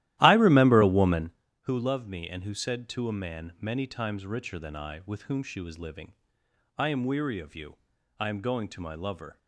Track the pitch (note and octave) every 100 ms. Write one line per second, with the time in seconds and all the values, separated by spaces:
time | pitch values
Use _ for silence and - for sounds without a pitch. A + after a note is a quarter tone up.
0 | _ _ D3 G#3+ A3 C#3 C3 A2+ G2+ F#2+
1 | F#2 E2+ E2 _ _ _ - B2+ B2 C3+
2 | A2 F#2 E2 F#2 G2 G2+ - B2 A#2 -
3 | A#2 G#2 F2+ E2 E2 _ G#2+ B2+ C3 -
4 | A2 G2+ F#2+ A#2 - F2 D2+ D2+ D2+ D2+
5 | F#2+ G#2 - C#3 C3+ G2+ E2+ D#2+ E2 D2+
6 | D#2 _ _ _ _ _ _ - D3 C#3
7 | B2+ C#3 D3 G2+ D2 D#2+ D2 _ _ _
8 | _ _ G#2+ G#2 A#2 B2+ G2+ - E2 D#2+
9 | G2 F2+ D2+ _